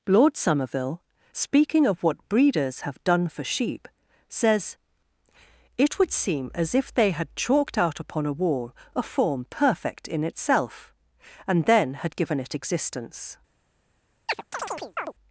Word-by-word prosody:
Lord 245 +11 +6
Somerville, 135 0 -1 0.3
speaking 300 +1 +4
of 185 -7 0
what 160 -3 0
breeders 205 - +3
have 140 -3 -8
done 175 -1 +3
for 160 - -8
sheep, 250 - -3 0.4
says: 215 -5 +1 1.0
"It 290 +8 +2
would 380 -3 +3
seem 140 -9 -1
as 165 -2 -1
if 265 +1 0
they 215 -5 +5
had 165 -1 -5
chalked 285 +3 +1
out 165 -3 +1
upon 155 -1 -5
a 145 - -1
wall 140 -7 -2 0.2
a - - 0
form 125 -3 -1
perfect 280 -5 0
in 155 -1 -3
itself, 165 - -1 0.5
and 175 -4 +2
then 215 - +5
had 165 +3 -6
given 155 -4 -1
it 130 +2 -7
existence." 145 -5 -5
170 Hz, 135 wpm, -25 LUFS, 145-230 Hz, 1.0 s, Lord